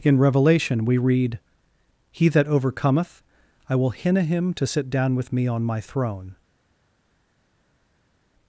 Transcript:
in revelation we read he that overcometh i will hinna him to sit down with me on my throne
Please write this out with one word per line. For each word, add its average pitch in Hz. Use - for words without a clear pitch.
in 143
revelation 135
we 127
read 127
he -
that 147
overcometh 139
i 135
will 127
hinna 185
him 170
to 139
sit 135
down 131
with 120
me 127
on 117
my 113
throne 98